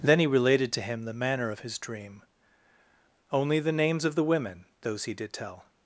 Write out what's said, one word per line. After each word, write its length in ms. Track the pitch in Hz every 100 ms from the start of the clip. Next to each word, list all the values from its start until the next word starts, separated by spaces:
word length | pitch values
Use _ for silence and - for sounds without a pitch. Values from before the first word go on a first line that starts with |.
Then 180 | 135 165
he 80 | 156
related 460 | 131 123 135 127
to 80 | 117
him 240 | 104 117
the 80 | 113
manner 380 | 113 127 131 117
of 80 | 104
his 180 | 120 -
dream, 460 | - 110 101 101 _ _ _ _ _ _ _ _ _ _ _
only 280 | 139 143 156
the 120 | 156
names 320 | 156 156 165
of 120 | 160
the 80 | 156
women, 420 | 156 160 110 90 92 _
those 240 | 117 104
he 80 | -
did 180 | 101 107
tell. 340 | - 104 92 - _